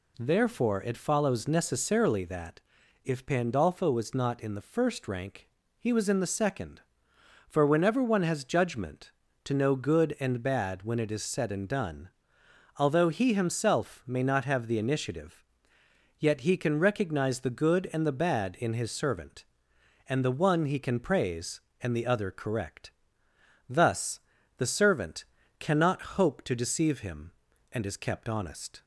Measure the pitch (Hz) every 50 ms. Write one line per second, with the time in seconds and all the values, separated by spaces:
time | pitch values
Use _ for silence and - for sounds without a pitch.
0 | _ _ _ - 117 127 165 208 247 226 - - 131 110 101 95 - - 117 -
1 | - - 151 147 147 139 127 113 - 135 156 170 160 - 135 120 - - 208 226
2 | 226 170 113 98 90 85 92 87 85 85 - - _ _ _ _ _ _ _ _
3 | _ - 127 127 - - 143 123 120 120 113 139 156 180 175 - 196 160 123 117
4 | 107 - - 131 123 120 120 - - 110 104 104 - - - 233 254 247 - -
5 | - - 98 90 92 98 _ - - _ _ _ _ _ _ _ - 233 247 226
6 | 202 196 196 190 180 165 - - 220 196 - - 92 76 85 - _ _ _ _
7 | _ _ _ _ _ - - - _ _ - 156 151 143 151 151 170 214 220 269
8 | 254 226 220 202 175 160 160 147 131 - - 170 185 175 160 120 90 76 - _
9 | - - _ _ _ _ _ _ _ - 139 139 135 139 139 135 123 139 156 165
10 | 165 151 151 - 139 131 123 117 117 135 135 123 101 95 95 90 98 110 117 117
11 | 113 101 107 101 - - - - 123 101 104 98 98 92 135 139 117 87 76 71
12 | 78 - _ _ _ _ _ _ _ _ - _ _ _ _ - 143 143 143 170
13 | 175 170 156 - 247 262 214 202 185 170 - - - 214 170 120 101 - - -
14 | _ 123 123 127 131 135 135 135 123 139 139 127 113 113 117 107 104 120 151 147
15 | - - 87 80 73 76 - - _ _ _ _ _ _ _ _ _ _ _ _
16 | _ _ _ _ 151 151 147 135 120 170 185 - - 165 151 151 170 202 208 -
17 | 208 160 151 143 135 135 127 - - 131 120 - 151 160 170 185 185 - - 160
18 | 160 151 135 123 165 180 151 113 98 95 90 - 123 113 113 117 117 107 - -
19 | - 143 113 87 73 69 _ - - _ _ _ _ _ _ _ _ _ _ _
20 | _ - 131 131 127 127 127 135 180 196 180 165 156 135 147 135 - 147 123 120
21 | - - 190 185 120 90 85 82 87 - - - _ _ _ _ - 123 120 117
22 | 113 123 123 107 104 92 - - - 110 107 113 90 76 _ - - - _ _
23 | _ _ _ _ _ _ _ _ _ _ _ _ _ - 123 156 170 123 90 -
24 | - - - - _ _ _ _ _ _ _ - 127 - - - 208 208 185 127
25 | 92 80 - - - _ _ _ _ _ _ _ - - 151 151 160 180 185 -
26 | - - - - 190 156 - - - - 131 117 123 - - - 160 156 143 -
27 | - 95 80 73 76 87 _ _ _ _ _ _ _ _ - 123 98 98 - -
28 | - 127 101 - _ 113 110 107 95 78 73 - - - - - _